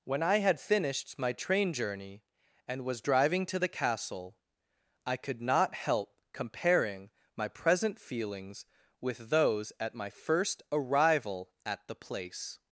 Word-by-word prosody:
When 135 +4 -1
I 195 +5 +5
had 190 -7 +3
finished 145 -8 0
my 125 -2 0
train 190 +6 +1
journey, 100 -4 -5 0.4
and 130 0 -5
was 130 -3 -3
driving 145 - +4
to 185 0 -2
the 185 - +3
castle, 100 - -3 0.7
I 125 0 -1
could 130 -2 -6
not 130 +2 +3
help - - -2
comparing 105 - +1 0.3
my 110 - -2
present 180 - +2
feelings 100 -5 -7 0.4
with 125 -3 -5
those 110 -9 +3
at 110 0 -3
my 105 -4 -6
first 165 - 0
arrival 140 - +3
at - - -5
the - - -8
place. 90 -1 -8
130 Hz, 140 wpm, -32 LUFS, 105-165 Hz, 0.7 s, I